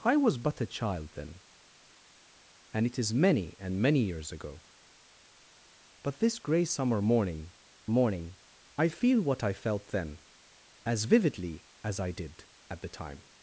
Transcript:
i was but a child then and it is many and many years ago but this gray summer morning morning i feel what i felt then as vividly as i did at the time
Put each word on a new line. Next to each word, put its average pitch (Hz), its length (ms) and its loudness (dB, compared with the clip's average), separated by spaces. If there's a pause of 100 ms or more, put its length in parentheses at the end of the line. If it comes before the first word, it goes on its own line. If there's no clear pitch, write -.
i 262 140 4
was 226 220 4
but 135 220 -2
a 117 40 0
child 90 460 -4
then 78 300 -12 (1300)
and 110 140 2
it 120 100 -2
is 107 160 0
many 123 460 2
and 95 200 -4
many 139 200 4
years 87 320 -2
ago 78 320 -12 (1400)
but - 180 -6
this 226 200 0
gray 170 260 2
summer 120 380 0
morning 92 480 2 (380)
morning 101 460 2 (400)
i 165 120 2
feel 240 340 2
what 139 220 0
i 101 100 0
felt 104 360 -2
then 82 280 -4 (680)
as 113 200 0
vividly 113 640 0 (160)
as 104 160 -4
i 90 100 -2
did 82 360 -10 (260)
at 82 100 -10
the 92 60 -8
time 76 380 -12 (180)